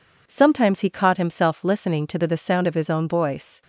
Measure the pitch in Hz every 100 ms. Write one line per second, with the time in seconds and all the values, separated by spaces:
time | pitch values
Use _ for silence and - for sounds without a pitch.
0 | _ _ _ - 294 294 214 190 190 -
1 | 185 185 170 - 165 - 175 202 185 156
2 | 151 160 165 165 - 180 180 160 156 160
3 | 160 170 151 143 - -